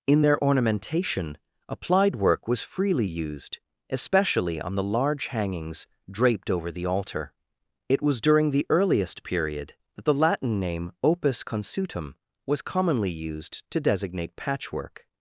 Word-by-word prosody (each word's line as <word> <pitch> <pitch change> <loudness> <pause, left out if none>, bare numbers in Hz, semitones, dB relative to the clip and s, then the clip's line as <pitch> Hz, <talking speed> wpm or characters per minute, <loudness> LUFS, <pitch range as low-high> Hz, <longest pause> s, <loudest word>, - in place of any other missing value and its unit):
In 150 +2 +6
their 145 -1 +5
ornamentation 115 - +1 0.3
applied 195 +3 +2
work - - +2
was 120 -2 +2
freely 185 - 0
used, 80 -6 -5 0.3
especially 130 - +2
on 90 +3 -5
the 95 - 0
large 130 +8 0
hangings 90 -9 -3 0.2
draped 110 +1 +1
over 85 -1 -2
the 90 +2 -7
altar. 95 +2 -3 0.6
It 135 - +2
was 145 -6 +2
during 155 0 +5
the 140 +1 +1
earliest 160 - +2
period 75 -5 -3 0.2
that - - -16
the 150 - +5
Latin 135 -7 +2
name 85 -2 -4
opus 150 -6 +3
consutum 105 - -3 0.3
was 145 +1 +1
commonly 150 - 0
used 80 -1 -6
to - - 0
designate 90 -4 -1
patchwork. 140 0 -6
110 Hz, 140 wpm, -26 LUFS, -, 0.6 s, In